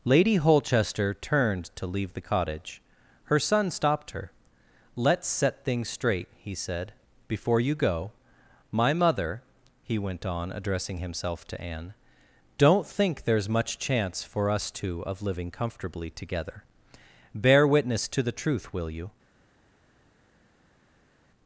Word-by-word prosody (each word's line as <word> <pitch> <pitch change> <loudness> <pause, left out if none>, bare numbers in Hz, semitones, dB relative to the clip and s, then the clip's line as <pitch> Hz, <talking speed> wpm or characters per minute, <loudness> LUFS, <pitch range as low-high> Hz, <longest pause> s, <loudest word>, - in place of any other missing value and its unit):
Lady 175 - +6
Holchester 125 - +3
turned 105 - +1
to - - -7
leave 95 0 -4
the - - -8
cottage. 75 0 -3 0.4
Her 150 - +4
son 205 +7 +3
stopped 150 -1 0
her. - - -9 0.6
"Let's - - +2
set 140 - 0
things 120 -4 -1
straight," 115 -9 -1
he 100 - -9
said, 90 0 -5 0.3
"before 115 +2 +1
you 140 +5 +1
go. 100 - -1 0.6
My 115 +6 +3
mother," 165 -8 +1 0.4
he 115 -3 -2
went 95 -3 -6
on, 90 -1 -4
addressing 95 -3 -4
himself 85 -1 -5
to - - -9
Anne, 85 +2 -9 0.7
"don't 155 +8 +7
think 195 -8 0
there's 110 -3 +1
much 115 +1 0
chance 110 -9 -1
for 105 0 -1
us 105 -1 -1
two 90 -3 -6
of 95 +1 -7
living 90 -3 -4
comfortably 90 -7 -7
together. - - -8 0.7
Bear 135 +7 +7
witness 135 -7 +3
to 135 - 0
the 120 -1 -2
truth 130 - -3
will 85 -4 -5
you? 85 +5 -10
110 Hz, 135 wpm, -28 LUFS, 90-140 Hz, 0.7 s, don't